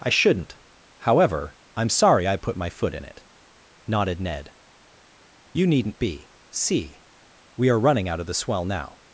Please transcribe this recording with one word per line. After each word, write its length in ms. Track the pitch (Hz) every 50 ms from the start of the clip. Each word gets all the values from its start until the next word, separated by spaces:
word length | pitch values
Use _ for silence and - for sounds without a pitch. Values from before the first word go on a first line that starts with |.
| -
"I 60 | 214
shouldn't. 480 | - - - 214 143 95 80 - - - - _ _ _ _ _ _
However, 600 | _ - 117 113 151 185 107 85 73 73 73 - - - _ _
I'm 120 | 110 117 113
sorry 380 | - - - 196 147 101 87
I 120 | 95 98 92
put 180 | - - -
my 140 | 92 87 87
foot 240 | - - - 87 -
in 100 | 73 -
it," 200 | - - - - - - - _ _ _ _ _ _ _ _ -
nodded 320 | - 107 104 101 92 87 85
Ned. 340 | 92 90 78 71 73 - - - _ _ _ _ _ _ _ - _ _ _ - - _ _ _ _ -
"You 140 | - 160 185
needn't 320 | 180 156 131 104 104 - -
be. 320 | - 98 78 67 - - - _ _ _
See! 540 | - - - - 202 135 80 71 - - - - _ _ _ _ _ _ _ _ -
We 120 | - 123 127
are 100 | 120 110
running 300 | 110 147 147 113 92 90
out 120 | 82 82
of 60 | 85
the 60 | 87
swell 320 | 87 - - - 110 90 87
now." 360 | 95 98 85 67 - - - - -